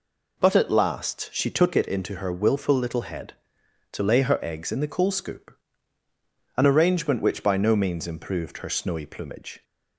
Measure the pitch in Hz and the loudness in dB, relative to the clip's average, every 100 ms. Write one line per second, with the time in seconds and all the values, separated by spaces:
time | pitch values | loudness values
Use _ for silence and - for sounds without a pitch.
0 | _ _ _ _ 185 151 - 107 92 67 | _ _ _ _ 4 4 4 2 2 -2
1 | - - - - 117 - 175 143 - 95 | -8 -8 -10 -6 -4 2 2 4 0 -4
2 | 92 98 95 90 104 135 - 131 123 123 | -4 -6 -4 2 2 2 2 2 2 -4
3 | 107 76 - - _ _ _ _ _ - | -4 -10 -10 -16 _ _ _ _ _ -2
4 | 98 123 127 - 80 80 - 117 147 - | 2 2 4 0 -2 -8 -6 -4 -4 0
5 | 190 190 - - - _ _ _ _ _ | 0 -2 -8 -10 -16 _ _ _ _ _
6 | _ _ _ _ _ - 139 139 175 180 | _ _ _ _ _ 2 4 6 4 2
7 | - 127 101 - 104 95 107 107 95 85 | 0 2 0 2 0 2 2 2 0 -2
8 | 85 80 - 92 82 - 80 - 95 82 | -6 -8 -4 -4 -4 -8 -8 -6 -4 -4
9 | 76 - 76 - - - _ _ _ | -6 -10 -10 -10 -14 -18 _ _ _